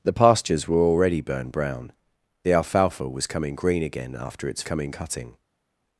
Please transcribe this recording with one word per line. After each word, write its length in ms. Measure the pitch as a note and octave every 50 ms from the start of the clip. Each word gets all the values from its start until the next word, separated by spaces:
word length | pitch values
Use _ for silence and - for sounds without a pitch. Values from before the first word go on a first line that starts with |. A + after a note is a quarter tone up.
| _
The 100 | - F2+
pastures 540 | - A#2 A#2 A2+ - - - E2+ D2+ -
were 140 | - E2 E2+
already 400 | E2+ E2+ E2 E2+ F#2 F#2 F2 D#2
burned 300 | C#2 - C2+ C2 B1+ B1+
brown, 400 | - D2+ D2 C#2 C2 B1 B1 - _ _ _ _ _ _ _ _ _ _ _
the 100 | F2+ F2+
alfalfa 540 | E2 D#2+ - - G2 F#2+ F#2 - - C#2
was 200 | C2 C2 C2+ -
coming 260 | - - E2 D#2 C#2+ C#2+
green 300 | C#2 - F2+ F2 E2+ D#2+
again 340 | D2 - C#2 B1 B1+ C2 A#1+
after 300 | B1 B1 - - - C#2
its 140 | - - -
coming 260 | - E2+ D#2 D2 C#2+
cutting. 440 | C#2+ - E2 D2+ - C#2+ A#1+ A#1+ A1+ _ _ _ _ _ _ _ _ _ _ _ _